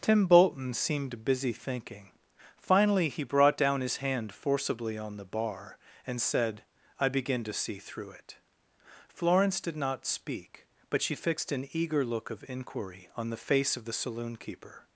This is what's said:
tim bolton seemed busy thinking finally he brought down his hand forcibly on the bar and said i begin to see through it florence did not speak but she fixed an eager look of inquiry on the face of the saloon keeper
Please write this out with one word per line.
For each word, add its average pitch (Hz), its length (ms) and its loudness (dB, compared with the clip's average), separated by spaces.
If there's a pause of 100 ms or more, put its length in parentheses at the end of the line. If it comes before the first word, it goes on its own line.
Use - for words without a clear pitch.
tim 214 240 4
bolton 160 480 8
seemed 131 500 -4
busy 131 300 2
thinking 107 560 -8 (480)
finally 196 520 4
he 147 140 -4
brought 143 320 6
down 139 260 2
his 127 160 -4
hand 127 340 -4
forcibly 117 680 -2
on 107 200 -8
the 101 80 -10
bar 104 520 -4 (300)
and 123 120 -4
said 113 440 -2 (360)
i 135 80 2
begin 127 360 -2
to 107 100 -6
see 101 240 -6
through 101 320 -12
it - 280 -18 (720)
florence 185 520 2
did 156 180 -6
not 135 300 -4
speak - 580 -8 (240)
but 139 140 2
she - 100 -4
fixed - 380 -4
an 139 200 -4
eager 156 320 0
look 117 280 -4
of 107 160 -8
inquiry 104 680 -8
on 117 140 -4
the 113 80 -4
face 139 400 0
of 113 80 -12
the 113 80 -6
saloon 117 440 -6
keeper - 580 -14